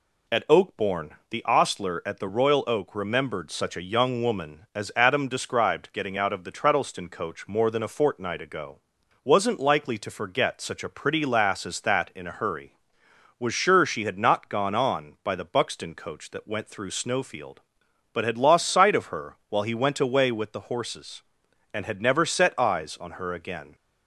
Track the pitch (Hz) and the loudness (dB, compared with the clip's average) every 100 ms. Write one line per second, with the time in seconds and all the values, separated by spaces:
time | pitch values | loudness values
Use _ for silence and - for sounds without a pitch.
0 | _ _ _ 110 - 160 190 - 107 87 | _ _ _ -4 6 6 6 -2 -2 -2
1 | 76 - _ 117 - 131 170 - 98 87 | -6 -16 _ -6 2 4 4 0 -4 -2
2 | 101 101 98 104 139 143 120 113 90 104 | -6 -6 -4 0 4 4 2 -4 -4 -6
3 | 101 123 135 101 78 - - - 90 113 | -2 0 0 -6 -8 -6 -6 -6 -2 0
4 | 127 120 120 101 78 78 _ 104 104 117 | 0 0 -2 -2 -6 -14 _ -8 -4 4
5 | 123 143 135 123 - 123 104 82 - 104 | 4 4 -2 -6 -2 2 2 0 -6 -8
6 | 98 98 101 98 90 - 147 147 127 - | -6 -2 -2 -2 -10 0 2 2 -2 -10
7 | 85 - 82 82 - 104 113 110 107 - | -12 -8 -8 -8 -6 0 0 0 -6 0
8 | 147 - 92 80 78 80 71 - _ _ | 0 0 -8 -8 -10 -12 -12 -16 _ _
9 | _ _ 120 175 233 196 135 151 143 113 | _ _ 6 6 6 0 2 2 0 -8
10 | - - 101 90 101 - - 98 90 - | -8 -8 -6 0 0 -2 -10 -8 -10 -4
11 | 151 156 143 117 101 92 90 - 113 98 | -2 0 0 2 2 0 -6 -4 0 0
12 | 85 - 87 - 110 78 71 _ _ _ | 0 -8 -12 -6 -4 -4 -10 _ _ _
13 | _ _ _ _ 120 - - 185 143 117 | _ _ _ _ -4 0 4 4 4 0
14 | 104 92 117 151 _ 107 98 104 131 85 | -4 0 2 2 _ -2 0 0 0 -2
15 | 76 73 101 92 85 135 156 - 87 80 | -8 _ -6 -6 0 0 0 -4 -12 -10
16 | - 76 - 95 - 107 107 - 95 - | -12 -12 -14 -14 -6 -8 -8 -12 -8 -8
17 | 120 127 127 78 69 - _ _ _ _ | -4 -6 -6 -14 -16 -18 _ _ _ _
18 | _ 120 110 117 139 170 - 185 202 147 | _ -2 -2 4 6 6 4 4 4 2
19 | - 82 71 - _ 104 104 117 135 139 | -4 -10 -12 -18 _ -2 -2 0 0 2
20 | 135 135 131 110 107 107 - 120 - 78 | 2 4 2 0 -4 -8 -6 -6 -6 -10
21 | - - _ _ _ _ _ 107 95 98 | -14 -20 _ _ _ _ _ -8 -6 0
22 | 120 139 160 - 180 - 120 87 78 - | 2 2 0 2 2 4 0 0 -4 -12
23 | 87 80 90 87 95 85 71 82 _ _ | -14 -8 -6 -6 -8 -10 -12 _ _ _